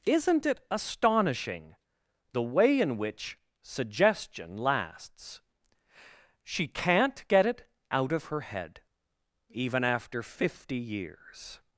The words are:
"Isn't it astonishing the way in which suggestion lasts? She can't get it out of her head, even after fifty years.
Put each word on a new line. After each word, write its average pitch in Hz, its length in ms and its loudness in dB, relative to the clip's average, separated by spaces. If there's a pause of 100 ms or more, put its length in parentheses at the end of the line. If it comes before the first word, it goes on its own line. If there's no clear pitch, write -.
"Isn't 311 400 2
it 294 260 -2
astonishing 143 1040 0 (580)
the 123 80 0
way 196 380 4
in 143 180 0
which 104 400 -6 (240)
suggestion 110 960 0
lasts? 113 840 -4 (1000)
She - 240 -4
can't - 600 0
get 190 180 6
it - 220 -4 (240)
out 135 220 0
of 160 120 -4
her 151 160 -6
head, 90 400 -10 (680)
even 123 340 -2
after 120 400 -2
fifty - 540 -4
years. 104 840 -10 (180)